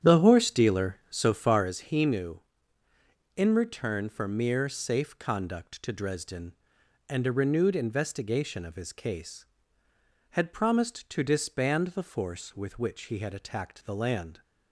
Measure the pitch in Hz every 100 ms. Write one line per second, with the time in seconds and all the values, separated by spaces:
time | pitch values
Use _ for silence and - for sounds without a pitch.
0 | 165 170 196 240 233 - 110 92 95 -
1 | _ - 117 104 - 107 92 90 - 156
2 | 151 107 87 82 _ _ _ _ _ _
3 | _ _ _ - 202 220 233 - 113 104
4 | 107 - 101 107 120 127 139 - - 123
5 | 147 - - 104 90 90 - - - 101
6 | 101 90 - 90 87 - _ _ _ _
7 | - 131 127 127 139 156 190 185 117 131
8 | 156 - 104 123 151 101 85 82 87 -
9 | 120 87 - - _ _ _ _ _ _
10 | _ _ _ - 170 - 220 233 240 -
11 | - - 139 151 - - 131 151 180 190
12 | 175 - 90 90 - - 101 - 113 -
13 | - 104 104 98 - 107 90 - - 101
14 | 117 113 82 78 _ _ _